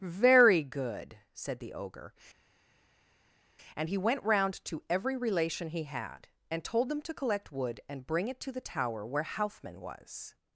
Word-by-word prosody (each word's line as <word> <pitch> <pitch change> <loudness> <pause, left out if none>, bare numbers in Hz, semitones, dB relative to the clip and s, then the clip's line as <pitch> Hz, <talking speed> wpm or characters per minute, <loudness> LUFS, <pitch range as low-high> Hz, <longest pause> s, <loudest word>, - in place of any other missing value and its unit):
'Very 205 0 +8
good,' 130 -6 -7
said - - -7
the - - -11
ogre, - - -11 1.6
and 155 +2 -3
he 195 - -1
went 225 +7 0
round 195 -3 +2
to 160 - -6
every 195 +10 0
relation 175 -9 -1
he 160 0 -4
had, 140 -4 -9 0.2
and 165 0 -4
told 235 +2 +1
them 300 0 -3
to 320 - -7
collect 215 - -3
wood 125 -5 -4
and 135 -2 -10
bring 170 - -1
it 255 0 -7
to 270 - -6
the 255 0 -7
tower 115 - -4
where 145 +7 -2
Halfman 210 +5 -5
was. - - -11
180 Hz, 165 wpm, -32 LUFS, 145-230 Hz, 1.6 s, Very